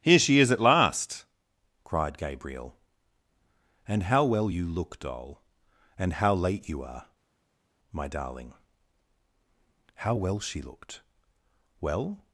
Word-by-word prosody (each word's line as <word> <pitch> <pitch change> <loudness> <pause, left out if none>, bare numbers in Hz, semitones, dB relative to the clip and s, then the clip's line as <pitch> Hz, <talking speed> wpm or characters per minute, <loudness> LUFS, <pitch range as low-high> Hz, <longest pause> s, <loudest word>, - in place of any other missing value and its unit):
'Here 170 +2 +9
she 140 -2 +6
is 135 -3 +7
at 125 - +3
last!' 120 +1 +4 0.6
cried - - -3
Gabriel. 65 -2 -11 1.1
'And 105 -1 -1
how 135 +9 +4
well 110 -4 +1
you 90 -2 -4
look, 85 0 -7
Doll, - - -12 0.6
and 90 -1 -2
how 100 -1 +2
late 90 0 -2
you 70 -4 -7
are, 60 0 -15 0.8
my - - -7
darling!' 65 -3 -10 1.5
How 115 +2 +1
well 100 -1 -3
she - - -7
looked? - - -17 0.8
Well? 200 +1 -5
95 Hz, 120 wpm, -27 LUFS, 70-115 Hz, 1.5 s, Here